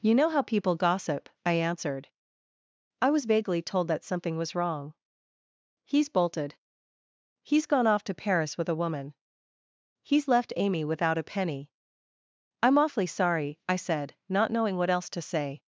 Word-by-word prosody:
"You 220 +1 +5
know 300 +6 +5
how 305 -3 +2
people 205 -8 0
gossip," 175 -3 0 0.2
I 175 - +3
answered. 165 -5 -2 0.9
"I 260 - +5
was 300 -3 +2
vaguely 215 -6 +2
told 180 0 -1
that 160 -3 -1
something 175 -2 -4
was 165 0 -4
wrong." 160 -4 -3 0.9
"He's 290 0 +2
bolted. 170 - 0 0.9
He's 305 +1 +2
gone 265 -5 +3
off 210 -2 +4
to 195 - -4
Paris 165 -4 0
with 170 - -2
a 170 - 0
woman. 155 -4 -4 0.9
He's 290 0 +2
left 245 -2 +3
Amy 190 -6 0
without 160 +1 0
a - - -3
penny." 155 -6 -4 0.9
"I'm 265 +4 +7
awfully 290 -10 +2
sorry," 165 -3 -1
I 185 - +3
said, 165 -6 -3
not 200 +3 +2
knowing 225 -4 0
what 180 0 0
else 180 -1 +1
to 170 - -5
say. 150 -4 -4
175 Hz, 160 wpm, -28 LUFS, 160-220 Hz, 0.9 s, I'm